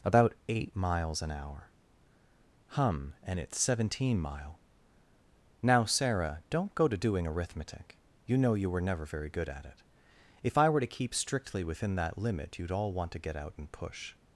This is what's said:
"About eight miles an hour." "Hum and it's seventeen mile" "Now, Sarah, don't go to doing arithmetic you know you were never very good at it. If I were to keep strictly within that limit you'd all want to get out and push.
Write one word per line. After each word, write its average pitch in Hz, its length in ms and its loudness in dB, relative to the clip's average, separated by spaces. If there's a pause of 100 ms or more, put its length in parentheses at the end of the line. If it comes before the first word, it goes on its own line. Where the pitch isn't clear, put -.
"About 113 320 6 (140)
eight 113 260 -2
miles 87 460 0
an 78 100 -4
hour." 71 420 -10 (920)
"Hum 82 540 0
and 90 180 -4
it's - 200 -6
seventeen 117 600 2
mile" 71 420 -6 (1000)
"Now, 120 240 6
Sarah, 90 640 0
don't 180 240 -2
go 160 140 4
to 113 100 2
doing 90 300 2
arithmetic - 760 -6 (240)
you 123 120 2
know 127 160 4
you 98 160 0
were 90 120 0
never 90 240 -2
very 76 240 -6
good 80 200 -4
at 69 160 -10
it. - 180 -20 (580)
If - 160 0
I 151 120 6
were 151 100 4
to 127 80 0
keep - 260 -6
strictly - 500 -4
within 90 320 -2
that 82 220 0
limit 98 400 -4
you'd 87 140 -6
all 101 220 0
want 90 180 -4
to 80 80 -8
get 78 160 -6
out 76 220 -8
and 73 140 -12
push. - 440 -10 (200)